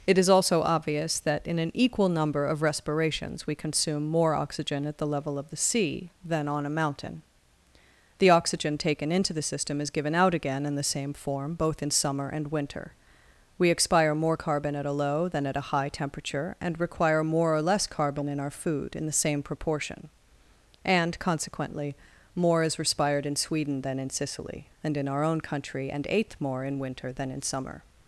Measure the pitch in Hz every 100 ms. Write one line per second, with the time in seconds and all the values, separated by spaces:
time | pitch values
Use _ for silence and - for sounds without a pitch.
0 | - 185 185 190 185 170 - 160 156 147
1 | 160 - - 147 - 170 165 - 247 -
2 | 190 165 151 143 143 151 156 147 - 151
3 | 160 - - - - 151 156 - - 147
4 | 151 160 160 147 147 - 147 143 147 147
5 | 151 143 151 143 143 151 - 233 170 131
6 | 175 _ 170 160 147 147 143 156 156 143
7 | - 160 _ _ _ _ _ _ _ _
8 | _ _ 190 170 - 175 156 147 160 147
9 | 147 180 196 156 - 147 - 143 147 160
10 | 147 165 185 170 143 135 147 143 139 147
11 | 139 143 - 139 139 170 160 151 147 -
12 | 147 139 139 156 147 156 143 - - -
13 | _ - - - _ - 180 170 - 170
14 | 156 151 160 160 170 147 147 143 143 143
15 | 143 147 180 156 139 139 - 143 139 -
16 | 143 - - 143 170 - 175 165 170 -
17 | 165 156 160 160 165 156 160 202 - -
18 | 147 143 143 143 143 - 180 147 - -
19 | 156 147 160 147 139 151 - 151 - -
20 | 151 _ _ - _ _ _ _ - 185
21 | 170 - - 160 - - 147 147 147 139
22 | - - _ - 175 165 160 - 156 -
23 | 143 143 143 143 - 160 143 135 135 131
24 | 135 - 139 - - - - _ 156 147
25 | 139 139 156 160 - 147 - 135 135 147
26 | 143 202 220 - 143 127 135 139 135 127
27 | 127 127 135 135 - 135 131 - - _